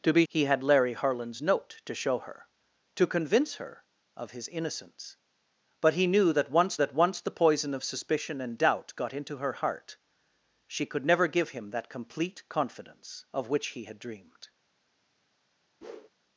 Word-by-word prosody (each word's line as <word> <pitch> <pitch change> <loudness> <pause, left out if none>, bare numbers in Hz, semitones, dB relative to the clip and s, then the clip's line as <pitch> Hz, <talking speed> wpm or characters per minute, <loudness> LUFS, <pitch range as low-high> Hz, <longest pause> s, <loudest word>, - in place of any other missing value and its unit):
To 160 - +4
be 165 0 +7
he 155 -2 +1
had 140 -1 +2
Larry 135 -3 +5
Harlan's 120 -1 -3
note 450 - 0
to - - -6
show - - 0
her, - - -16 0.5
to 180 - +5
convince 175 - +1
her - - -13 0.3
of - - -11
his 120 -2 -8
innocence, 165 -2 -7 0.6
but 160 -1 +5
he 185 +2 +3
knew 180 -3 +5
that 145 -2 +1
once 175 +4 +4
that 145 -2 0
once 175 +3 +3
the 175 - -5
poison 150 -4 +3
of 135 - -6
suspicion 150 +2 -3
and 120 -2 -6
doubt - - +2
got - - -5
into 145 +1 -8
her 140 0 -3
heart, - - -5 0.7
she - - -3
could - - -5
never 175 +3 +5
give 170 0 0
him 115 -6 -11
that 115 +1 -6
complete 160 - -6
confidence 145 -7 -6
of 135 -4 -4
which 145 +1 -1
he 120 -5 -10
had 110 0 -15
dreamed. 110 -4 -14
145 Hz, 170 wpm, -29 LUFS, 130-170 Hz, 0.7 s, be